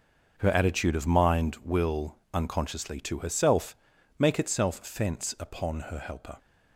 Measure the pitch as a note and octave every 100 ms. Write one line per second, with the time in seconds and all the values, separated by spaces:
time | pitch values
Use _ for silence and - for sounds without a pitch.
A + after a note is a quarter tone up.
0 | _ _ _ _ G#2 F2+ F#2 E2+ F2 D#2
1 | D#2 F2 F2 E2+ D#2+ - D#2+ F2+ E2 D#2
2 | D2+ - _ F2 D#2 - D2 D2+ - C#2+
3 | - D#2 E2+ - D#3+ G2 - - _ _
4 | _ _ D3 - - - G2 - - -
5 | G#2 D#2+ - - E2+ - E2+ D#2 - D2+
6 | - C#2+ - C#2 _ _ _